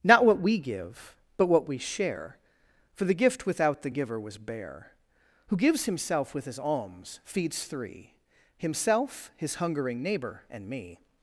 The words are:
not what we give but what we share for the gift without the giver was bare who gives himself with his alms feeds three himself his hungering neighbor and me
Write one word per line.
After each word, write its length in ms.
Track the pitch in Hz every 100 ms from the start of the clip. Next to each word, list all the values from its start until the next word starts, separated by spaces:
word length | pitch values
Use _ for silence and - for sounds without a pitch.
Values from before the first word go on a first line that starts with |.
not 220 | 180 233
what 140 | 240 190
we 180 | 185 220
give 580 | 135 98 87 - - - _ -
but 100 | 185
what 200 | 165 151
we 100 | 131
share 600 | - - 185 98 80 - _ _ _ _ _
for 120 | -
the 80 | 185
gift 320 | 185 254 254
without 360 | 196 170 156 143
the 80 | 143
giver 320 | 127 127 113
was 180 | 107 104
bare 560 | 107 113 87 69 - _ _ _ _ _ -
who 100 | 190
gives 280 | 269 311
himself 480 | - 175 - 160 135
with 100 | 147
his 140 | 131 123
alms 600 | 143 147 98 90 92 -
feeds 420 | - 196 165 -
three 500 | - 139 110 - - _ _ _ _ _
himself 760 | 165 151 - 220 269 - - _
his 180 | -
hungering 480 | - 170 147 127 120
neighbor 400 | 156 202 110 95 _
and 200 | 117 98
me 300 | 131 87 85 _ _